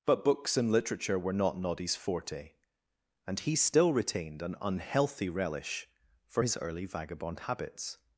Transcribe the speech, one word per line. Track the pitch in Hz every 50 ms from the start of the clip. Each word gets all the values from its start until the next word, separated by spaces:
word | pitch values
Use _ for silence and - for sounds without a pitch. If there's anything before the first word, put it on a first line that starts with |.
| _
But | - 139 - -
books | 143 139 - - - -
and | 135 120 113
literature | 107 113 110 - 113 90 - - 98 92
were | 87 95 95
not | 101 98 92 67 90
Noddy's | 90 90 85 82 90 85 -
forte, | - - - 92 82 - - 78 71 71 78 _ _ _ _ _ _ _ _ _ _ _ _ _ _ _
and | - 98 -
he | - 151 156
still | 151 - - - 151 175 175 147
retained | 123 101 - - 98 82 78 76 76
an | 82 87 90 -
unhealthy | - 101 95 90 85 - - 135 143 135 - - 104 90
relish | 82 95 95 82 76 71 - - - - - _ _ _ _ _ _ _ _
for | _ - -
his | 123 120 -
early | - - 85 82 87 95
vagabond | 92 - 85 80 76 87 80 82 82 85 -
habits. | - - 123 - - - - - - - - _ _ _ _